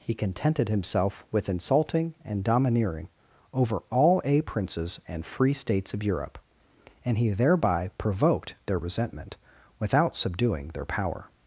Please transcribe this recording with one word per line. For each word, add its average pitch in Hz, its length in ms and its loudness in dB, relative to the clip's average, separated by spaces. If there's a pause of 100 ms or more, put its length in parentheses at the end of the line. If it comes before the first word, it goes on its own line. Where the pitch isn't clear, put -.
He - 120 -4
contented 113 540 0
himself 101 640 2
with 104 160 0
insulting 156 680 0 (100)
and 104 180 -4
domineering 113 640 2 (460)
over 113 360 0
all 160 360 4
a 143 160 2
princes 90 680 -4
and 82 180 -6
free 135 280 0
states 98 400 -2
of 104 80 -6
Europe; 87 360 -2 (680)
and 117 140 0
he 113 120 2
thereby 101 680 2
provoked 113 580 0 (100)
their 95 120 0
resentment, 85 600 -4 (440)
without 143 360 2
subduing 87 540 -2
their 69 160 -8
power. - 440 -4 (160)